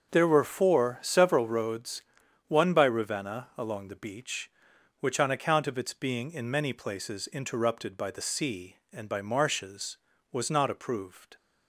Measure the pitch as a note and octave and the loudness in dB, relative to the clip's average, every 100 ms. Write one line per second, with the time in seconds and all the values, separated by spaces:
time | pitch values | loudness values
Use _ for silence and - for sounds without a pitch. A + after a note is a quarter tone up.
0 | _ E3+ E3+ D3+ B2 - F#3+ D#3 A#2+ B2 | _ 2 6 6 4 2 4 4 2 -2
1 | - F3+ F3+ D#3+ A2+ A2+ A2+ A2+ - - | 0 4 6 4 2 -2 -2 -6 -10 -14
2 | _ _ _ _ _ D3+ F3+ E3 C3+ A2+ | _ _ _ _ _ 2 4 6 6 4
3 | G#2 G#2 G2 A2+ B2 - A2 G2+ G2 F#2+ | -2 -4 -6 -10 -12 -8 -6 -6 -8 -12
4 | A2 G2+ - - - _ _ _ _ _ | -12 -12 -10 -10 -10 _ _ _ _ _
5 | C3+ - C#3 C3 - D#3 C#3+ B2+ A#2 - | -2 2 0 0 2 2 2 -6 -8 -6
6 | C3+ A#2+ C3 E3+ A#2+ C#3+ D3 A#2+ A#2+ G2 | -4 -2 -4 -6 -2 -2 -2 -4 -6 -6
7 | - G2 - C#3 A#2+ A#2+ A#2 A2+ G#2+ F#2+ | -8 -8 -8 -8 -6 0 0 0 -10 -6
8 | G2 - - - D3+ F#2+ F#2 _ _ D#3+ | -8 -6 -8 -4 -4 -6 -12 _ _ -14
9 | G#2+ G#2 G#2 B2+ D3+ - F#2+ G2+ - - | -6 -6 -2 0 0 -2 -8 -12 -12 -12
10 | _ _ _ B2+ A2+ D3+ C3+ G2+ - A2+ | _ _ _ -6 -2 0 0 -2 -4 -6
11 | F#2 - _ - _ _ | -6 -16 _ -20 _ _